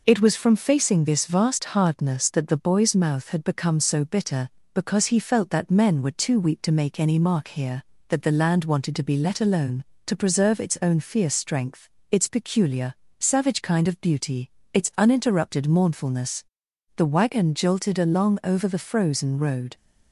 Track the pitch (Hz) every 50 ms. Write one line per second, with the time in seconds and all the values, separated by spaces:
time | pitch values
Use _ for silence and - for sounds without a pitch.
0 | _ - 233 208 214 220 - - - 240 220 - - - 285 294 - - 214 165
1 | 151 147 151 143 - - 170 185 214 254 254 - - - - 202 190 170 147 -
2 | 143 135 131 131 - - - 170 151 - 165 143 _ 180 185 202 220 214 - 190
3 | 175 156 143 135 - - - 165 - - 170 - - 170 156 156 - - - 151
4 | 147 - - 202 - - 139 131 127 139 _ - _ _ _ - 156 - 196 208
5 | - - 233 220 - - 254 233 185 - - 131 - _ 180 202 226 214 165 139
6 | 127 139 - - - - 247 226 175 160 156 _ - 170 156 156 147 143 - -
7 | 160 156 160 160 170 180 180 156 - - - 151 135 127 127 135 - _ - -
8 | _ _ 170 147 - 156 151 151 160 165 175 180 160 160 151 143 135 - 147 -
9 | 143 - 143 139 147 175 202 - 226 208 190 165 143 131 123 131 - - - -
10 | _ - 202 - 208 190 170 190 196 208 220 - 208 180 - - 185 175 170 160
11 | - - - 226 185 147 - - - - 160 135 127 127 - - - _ _ -
12 | _ _ - 190 - - - 240 - - - 226 196 143 127 127 127 127 - _
13 | _ - _ _ - - - 269 269 277 220 - - - 170 165 165 185 175 _
14 | - 175 151 135 - - 131 123 127 _ _ - _ _ - 202 180 - _ -
15 | 202 226 262 254 - 254 202 170 156 - - 147 135 151 160 180 185 175 151 -
16 | 151 135 127 127 127 - - - - _ _ _ _ _ _ _ _ _ _ -
17 | 170 147 143 170 208 247 - 240 180 160 147 - - 180 185 190 - 208 185 185
18 | 175 165 165 185 196 214 208 196 - 185 185 190 202 196 190 175 - - - 226
19 | 196 160 139 - 147 135 135 139 151 147 131 127 123 127 - _ _ _ _ _
20 | _ _